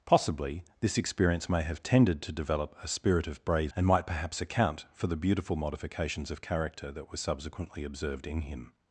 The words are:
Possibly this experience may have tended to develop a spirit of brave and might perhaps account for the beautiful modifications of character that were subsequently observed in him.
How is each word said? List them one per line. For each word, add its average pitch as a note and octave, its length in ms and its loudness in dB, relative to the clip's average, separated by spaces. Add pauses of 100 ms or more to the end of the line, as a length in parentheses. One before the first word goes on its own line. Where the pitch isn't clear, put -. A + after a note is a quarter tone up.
Possibly D#2 580 2 (160)
this - 180 2
experience F2 520 2
may E2+ 140 2
have D#2+ 200 -4
tended G2+ 400 6
to - 80 -8
develop D2+ 520 -2
a E2+ 40 -10
spirit F2 400 2
of D2+ 180 -10
brave D#2+ 280 2
and F#2 120 2
might F#2 200 4
perhaps E2 340 -6
account E2+ 520 0
for - 140 -4
the E2+ 100 -2
beautiful F#2 400 0
modifications D2+ 760 -4
of D2+ 120 -8
character D#2+ 500 -4
that C#2 180 -12
were - 60 -10
subsequently D2+ 680 -6
observed C#2 420 -6
in D2+ 160 -4
him. C2+ 300 -10 (200)